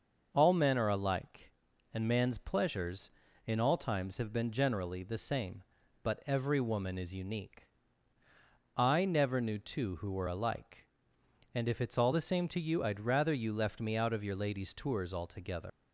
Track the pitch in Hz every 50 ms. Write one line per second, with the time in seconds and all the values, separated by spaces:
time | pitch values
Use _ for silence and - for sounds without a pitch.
0 | _ _ _ _ _ _ - 143 151 175 185 175 151 139 135 127 110 104 101 98
1 | 98 95 92 90 - - - - - - _ _ _ _ _ _ _ _ - 113
2 | 113 113 120 123 123 127 120 - - - - 196 196 165 - 101 87 87 90 -
3 | - - _ _ _ _ _ _ _ - 110 110 113 131 165 170 - 131 107 95
4 | 92 95 - - 120 104 107 117 117 117 107 127 139 135 117 98 90 87 90 92
5 | 92 98 113 107 - - 143 135 104 92 95 101 - _ _ _ _ _ _ _
6 | _ 113 107 - - - 139 135 127 139 147 139 123 113 110 104 95 92 92 95
7 | 90 87 92 95 92 95 113 107 - - _ - - _ _ _ _ _ _ _
8 | _ _ _ _ _ _ - - - _ _ _ _ _ _ - 123 127 143 170
9 | 190 196 170 151 143 127 127 127 120 110 107 101 - - - 156 123 98 90 -
10 | - 101 95 95 92 87 87 95 113 117 110 110 - _ - - _ _ _ _
11 | _ _ _ _ _ _ _ _ - _ _ 123 117 120 113 - 123 - - -
12 | 120 123 151 165 - - 185 180 175 170 - 185 160 156 160 170 - 107 101 98
13 | 104 117 127 139 147 160 156 127 113 110 107 107 110 101 - - 113 110 110 110
14 | 113 117 113 107 101 101 98 95 104 104 101 98 95 - - - - 143 127 101
15 | 92 87 92 87 87 - - 107 92 - 90 82 - 95 _ _ _ _